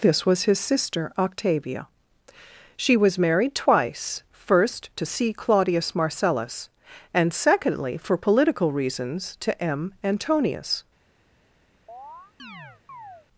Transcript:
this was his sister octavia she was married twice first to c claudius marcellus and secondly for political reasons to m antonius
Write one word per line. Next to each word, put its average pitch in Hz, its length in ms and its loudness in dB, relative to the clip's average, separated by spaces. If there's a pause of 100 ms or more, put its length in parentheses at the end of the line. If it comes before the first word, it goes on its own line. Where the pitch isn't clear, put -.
this 165 240 2
was 185 180 2
his 196 160 2
sister - 580 -4
octavia 180 720 -2 (920)
she 254 180 4
was 202 220 4
married 180 360 2
twice - 800 0
first - 640 2
to - 80 -6
c 226 300 -2
claudius 185 600 2
marcellus 156 760 -2 (440)
and 170 200 2
secondly 156 640 0
for - 180 0
political 214 560 2
reasons 135 680 -4
to - 220 -4
m 165 320 -4 (120)
antonius 208 800 -2 (2500)